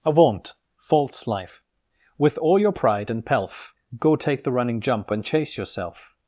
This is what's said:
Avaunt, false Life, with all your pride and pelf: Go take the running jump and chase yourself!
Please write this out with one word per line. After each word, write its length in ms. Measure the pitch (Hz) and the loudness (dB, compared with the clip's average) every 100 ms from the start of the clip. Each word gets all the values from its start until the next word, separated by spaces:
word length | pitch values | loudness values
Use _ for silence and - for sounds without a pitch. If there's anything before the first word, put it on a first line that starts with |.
Avaunt, 480 | 160 151 151 101 - - _ _ | 4 6 6 4 -10 -16 _ _
false 500 | - 156 139 - - | 0 0 0 -8 -6
Life, 360 | 101 90 - _ _ _ _ _ _ | -6 -8 -20 _ _ _ _ _ _
with 200 | 147 - | 0 2
all 180 | 160 196 | 2 4
your 140 | 208 | 2
pride 400 | 190 117 104 104 | 2 0 0 -4
and 140 | 113 | -6
pelf: 480 | - 135 98 - - _ _ 117 | -2 -2 -2 -10 -20 _ _ 0
Go 160 | 156 | 2
take 280 | 151 156 139 | 2 0 -2
the 80 | 139 | -2
running 280 | 123 120 117 | -2 -2 -2
jump 300 | 120 113 95 | -2 -2 -2
and 140 | 107 | -4
chase 320 | - 156 151 - | 0 -2 -2 -6
yourself! 580 | 95 - 87 - - _ | -6 -6 -8 -12 -20 _